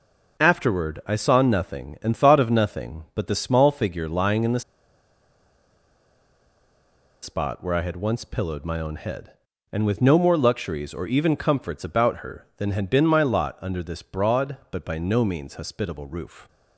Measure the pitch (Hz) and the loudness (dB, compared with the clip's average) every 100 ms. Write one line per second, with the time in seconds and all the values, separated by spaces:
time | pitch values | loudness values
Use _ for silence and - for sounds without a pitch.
0 | _ _ _ _ 156 180 127 92 80 78 | _ _ _ _ 2 4 0 0 -2 -6
1 | - 107 - 127 135 98 - 69 65 73 | -4 -2 4 4 6 2 0 -8 -10 -6
2 | 113 113 139 147 113 113 107 - 60 78 | -4 4 6 6 6 2 2 -2 -10 -12
3 | - - 101 101 - 127 143 - 104 85 | -8 -8 -4 -4 2 4 4 4 -4 -2
4 | 80 85 98 107 117 120 - _ _ _ | -4 0 0 0 0 -2 -6 _ _ _
5 | _ _ _ _ _ _ _ _ _ _ | _ _ _ _ _ _ _ _ _ _
6 | _ _ _ _ _ _ _ _ _ _ | _ _ _ _ _ _ _ _ _ _
7 | _ _ - - 71 57 87 87 85 85 | _ _ -10 -4 -4 -4 -2 -2 -2 -4
8 | 104 117 - - 87 73 78 82 78 78 | -4 -4 -6 -6 -4 -4 -6 -6 -6 -8
9 | 104 57 - _ _ _ _ 104 107 98 | -8 -10 -14 _ _ _ _ -2 0 2
10 | 127 165 175 170 120 123 - 76 73 67 | 4 6 4 4 2 2 -6 -6 -8 -8
11 | - 131 160 147 - 139 - 78 87 113 | -2 0 0 0 0 -2 -4 -8 -4 2
12 | 120 - - - _ _ 101 101 95 131 | 0 0 -12 -16 _ _ -4 -2 0 2
13 | 160 156 143 101 71 - 92 92 82 82 | 4 4 2 0 -2 -6 -6 -6 -6 -10
14 | - 95 104 123 139 135 _ 90 - 80 | -8 -2 0 0 -2 -10 _ -10 -6 -4
15 | 87 117 110 85 71 - 76 - 95 73 | 0 2 0 -2 -8 -12 -14 -6 -6 -6
16 | 71 85 - - - _ _ | -8 -10 -10 -16 -20 _ _